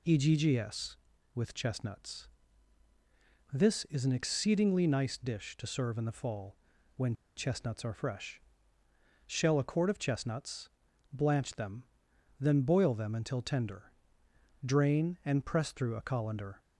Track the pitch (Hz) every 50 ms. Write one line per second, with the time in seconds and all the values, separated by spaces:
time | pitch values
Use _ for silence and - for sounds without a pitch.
0 | _ 170 165 143 135 156 160 147 151 156 131 120 107 107 - - - - - _
1 | _ _ _ _ _ _ _ 120 117 - - - - 120 104 - - 107 98 -
2 | - - - - - - - _ _ _ _ _ _ _ _ _ _ _ _ _
3 | _ _ _ _ _ _ _ _ _ _ - 135 185 220 - - - - 147 135
4 | 120 135 131 127 - - - - - 208 214 202 214 202 185 180 180 160 139 135
5 | 135 127 - - - 127 113 98 - - - - - - - - 127 120 110 113
6 | 113 113 - - - 123 107 101 95 98 - _ _ _ _ _ _ _ _ -
7 | 131 120 113 - _ _ _ - - 135 117 - - 123 107 - - 117 104 -
8 | - 131 101 - - - - - _ _ _ _ _ _ _ _ _ _ _ _
9 | _ _ _ _ _ - - - - 160 156 143 127 - - 170 170 190 208 -
10 | - - 117 - - 120 110 131 _ - - - - - _ _ _ _ _ _
11 | _ _ - 127 147 147 147 143 127 - - - 110 98 98 120 - _ _ _
12 | _ _ _ _ _ _ _ _ 135 151 147 143 127 131 170 190 196 151 117 107
13 | 110 104 107 117 113 - 131 123 - - 147 131 117 101 98 95 - - _ _
14 | _ _ _ _ _ _ _ _ _ _ _ _ - 123 135 147 143 143 147 151
15 | 156 170 175 - _ 143 139 143 - - - 165 147 - - - 131 117 113 110
16 | - - 135 120 110 110 107 104 101 98 95 - _ _ _